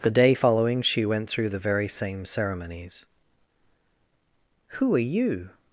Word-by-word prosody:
The - - +3
day 125 +3 +6
following 120 -1 +3
she 115 -2 +2
went 110 0 -2
through 110 -1 -2
the 100 -1 -6
very 100 +1 -1
same 95 -1 -5
ceremonies. 90 -4 -6 1.7
"Who 265 -4 +2
are 120 - +2
you?" 140 - -2
110 Hz, 135 wpm, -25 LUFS, 95-120 Hz, 1.7 s, day